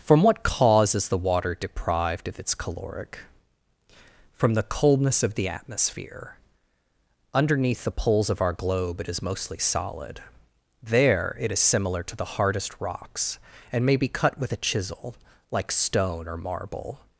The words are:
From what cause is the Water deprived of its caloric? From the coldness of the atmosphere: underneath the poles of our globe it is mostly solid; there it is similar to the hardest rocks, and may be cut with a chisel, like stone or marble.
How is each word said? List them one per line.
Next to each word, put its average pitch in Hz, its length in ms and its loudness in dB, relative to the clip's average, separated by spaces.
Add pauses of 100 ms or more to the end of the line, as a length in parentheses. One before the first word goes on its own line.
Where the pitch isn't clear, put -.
From 156 200 8
what 220 200 4
cause 107 520 6
is 101 140 -2
the 98 80 0
Water 90 380 0
deprived 85 720 -2
of - 120 -8
its - 160 -6
caloric? - 640 -10 (1160)
From 113 200 2
the 107 80 0
coldness 139 580 2
of 104 140 -2
the 95 120 -2
atmosphere: - 920 -8 (960)
underneath 135 480 2
the 110 80 -2
poles 107 360 2
of 98 140 -2
our 90 120 0
globe 90 500 -2
it 82 80 -6
is 90 120 -6
mostly - 380 -6
solid; - 640 -4 (600)
there 113 600 4
it 117 100 -2
is 101 80 -2
similar 90 460 0
to - 100 -12
the - 240 -6
hardest 98 420 0
rocks, - 600 -8 (300)
and 123 160 2
may 139 80 6
be 131 120 0
cut - 300 -2
with 123 160 -4
a 110 60 -4
chisel, - 580 -6 (340)
like 101 220 -2
stone 87 560 -2
or 85 80 -6
marble. 90 640 -8 (200)